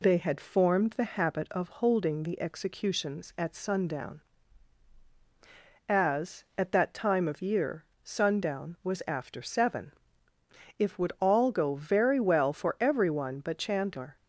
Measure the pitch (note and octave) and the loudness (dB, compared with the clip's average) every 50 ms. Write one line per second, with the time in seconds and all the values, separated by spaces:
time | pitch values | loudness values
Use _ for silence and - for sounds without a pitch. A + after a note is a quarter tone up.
0 | - F#3+ F#3 F3 - F3 C#3 - - - - G3 F#3 F3 F3+ F#3+ G#3+ A3+ - - | 6 6 4 4 2 -2 -4 -4 -6 -2 2 4 4 6 4 4 2 0 0 -2
1 | A#3+ - - - F3 D#3+ - D3+ D#3 - - F#3 F3 - - - A#3+ A#3+ A#3+ A3 | -4 -4 0 0 0 0 0 -2 -8 -4 -6 -6 -6 -6 -4 0 2 4 4 4
2 | F3 D#3+ D3+ D#3 D#3 E3+ - - - E3 - - - F#3+ - - - G3+ F3+ - | 2 0 -2 -2 -4 -6 -4 -4 -6 -6 -6 -6 -8 -8 -6 -2 -2 -2 -2 -2
3 | - D3 C#3 E3+ - - - - E3+ D#3+ - - - - G3+ F#3+ F#3 D#3+ D#3 C#3+ | -4 -6 -10 -10 -14 -14 -6 -6 -6 -6 -6 -8 -6 -2 -2 -2 0 -2 -4 -6
4 | - - D3 D3+ _ _ _ _ _ _ - - - _ _ _ _ _ - - | -6 -10 -12 -16 _ _ _ _ _ _ -20 -20 -20 _ _ _ _ _ -20 -20
5 | - - _ - _ _ _ _ - - - - - - _ _ _ - G#3 G3 | -20 -20 _ -20 _ _ _ _ -20 -20 -20 -20 -20 -20 _ _ _ 0 2 4
6 | F#3 D#3 C#3 D3 E3 - - - _ _ _ - F#3 F#3 - F#3 E3+ - - - | 4 2 2 0 -4 -6 -10 -20 _ _ _ -4 -2 2 2 2 2 2 -2 -4
7 | - G#3+ F#3+ F#3 F3+ D#3 - - F3+ F#3+ G#3+ G3+ D#3 - - D#3+ _ _ _ _ | 0 0 2 2 2 0 -2 -4 -4 -2 0 0 0 -2 -4 -8 _ _ _ _
8 | _ - - - G#3 G3+ G#3 G#3 F#3 D#3+ C#3 C#3 C#3+ D#3+ F3 _ _ F#3 F#3+ F3+ | _ -12 -2 0 2 2 2 2 0 -2 -4 -4 -8 -12 -14 _ _ -6 -6 -4
9 | - - D3+ C3 - - - B2+ B2 - - A#3 A#3 A#3 - A#2+ F#2+ - _ _ | -4 -6 -6 -6 -8 -10 -14 -14 -12 -6 0 0 0 2 0 -6 -10 -10 _ _
10 | _ _ _ _ _ _ _ _ _ _ - - - - - _ G#3 G3 - - | _ _ _ _ _ _ _ _ _ _ -20 -20 -20 -20 -2 _ -2 -2 0 -2
11 | F3+ F3 - _ F#3+ F#3+ G3+ A3+ B3 C4 G#3+ F#3 D#3 C#3+ C#3+ C#3+ D3+ - G3+ G3+ | -2 -2 -2 _ 2 4 4 4 4 2 0 0 0 0 -2 -6 -2 0 2 2
12 | A#3 B3+ C#4 C4+ A3 F#3 E3+ D#3 C#3 C#3 C#3+ - - F3 - _ A#3 C#4 D4 B3+ | 4 4 2 2 2 4 4 4 4 2 0 -2 -4 -4 -2 _ 0 0 2 2
13 | G3 E3+ D3+ D3 C#3 C3 C3 C#3 - E3 E3 - - - G3+ F#3+ G3 G3+ - C3+ | 2 2 2 -2 -4 -4 -6 -6 -6 -8 -6 -6 -4 -2 -2 -2 -2 -2 -4 -8
14 | B2+ D3 - _ _ | -12 -12 -16 _ _